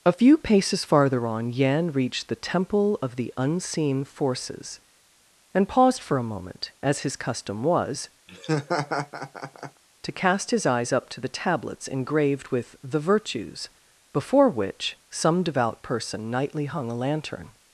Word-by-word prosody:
A 175 - +7
few 245 - +8
paces 200 - +3
farther 135 -5 +4
on 115 +1 -3
Yan 140 +6 +2
reached 130 -3 -2
the 115 - -2
Temple 205 - +1
of 130 -1 -5
the 120 -3 -5
Unseen 145 -1 -1
Forces 135 -2 -5 0.8
and 190 +1 +4
paused 255 0 +5
for 145 -3 0
a - - -2
moment, 95 -6 -8
as - - +1
his - - -3
custom 100 +4 -6
was, 170 +2 0 1.9
to - - -6
cast 185 +5 +1
his 235 -3 +2
eyes 120 -1 +1
up - - 0
to - - -11
the - - -4
tablets - - -3
engraved 140 +1 0
with 125 -3 -4
The 140 +3 -2
Virtues, 200 +7 -1 0.4
before 275 +1 +5
which 460 - -3
some 170 +2 +2
devout 135 -11 -1
person 110 -3 -5
nightly 145 +4 -2
hung 115 -3 -5
a - - -5
lantern. 140 +5 -4
145 Hz, 145 wpm, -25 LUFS, 125-185 Hz, 1.9 s, few